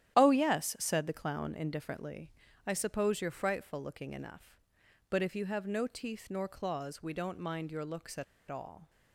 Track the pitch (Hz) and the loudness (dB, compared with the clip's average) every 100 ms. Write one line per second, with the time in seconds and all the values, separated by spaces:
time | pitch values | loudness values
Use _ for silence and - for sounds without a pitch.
0 | _ - 277 269 302 226 - - - 160 | _ 10 10 10 6 2 0 -4 2 2
1 | 151 156 156 147 151 156 156 151 - - | 2 -4 -4 -2 -4 -2 -2 -2 -6 -8
2 | 147 - 160 - - - - 190 208 208 | -8 -10 -12 -18 -20 -10 -4 -2 0 2
3 | 208 208 175 - 196 196 - 147 139 - | 2 2 -2 0 0 0 -4 -8 -8 -8
4 | 135 139 131 - - - _ _ _ _ | -10 -8 -10 -12 -20 -20 _ _ _ _
5 | _ 190 185 202 196 208 196 208 247 - | _ 0 0 -2 -2 -4 -2 -2 -2 -4
6 | 240 220 - 196 190 - 190 151 143 147 | -8 -8 -6 -6 -6 -4 -4 -2 -4 -6
7 | 160 160 180 - 170 165 160 156 151 165 | -6 -4 -4 -4 -4 -4 -4 -6 -6 -8
8 | - - 135 _ - 135 - 87 160 _ | -8 -10 -10 _ -10 -8 -8 -14 -20 _
9 | _ | _